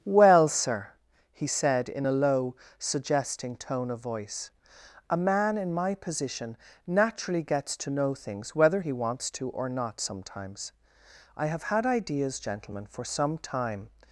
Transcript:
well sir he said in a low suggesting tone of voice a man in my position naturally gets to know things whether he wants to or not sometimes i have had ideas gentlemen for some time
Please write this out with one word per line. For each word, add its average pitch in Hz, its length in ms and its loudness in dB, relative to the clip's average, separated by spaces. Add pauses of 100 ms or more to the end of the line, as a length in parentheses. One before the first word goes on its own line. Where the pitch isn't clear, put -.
well 196 440 10
sir 110 460 -2 (380)
he - 140 -4
said 135 420 2
in 139 200 -2
a 135 120 2
low 131 380 2 (220)
suggesting 131 800 -2
tone 127 320 -4
of 120 100 -4
voice 113 500 -8 (600)
a 170 80 2
man 202 400 0
in 180 160 -4
my 185 200 -2
position 131 640 -8 (320)
naturally 185 540 0
gets 143 340 -4
to - 140 -8
know 139 240 0
things 104 420 -10
whether 156 240 6
he 151 160 -4
wants 120 380 -4
to 131 180 -8
or 127 200 -6
not 123 300 -6
sometimes 98 720 -10 (640)
i 151 120 -2
have 160 260 -4
had 226 140 2
ideas 147 520 -2
gentlemen 104 460 -8
for - 180 -12
some 151 360 -2
time 113 500 -6 (220)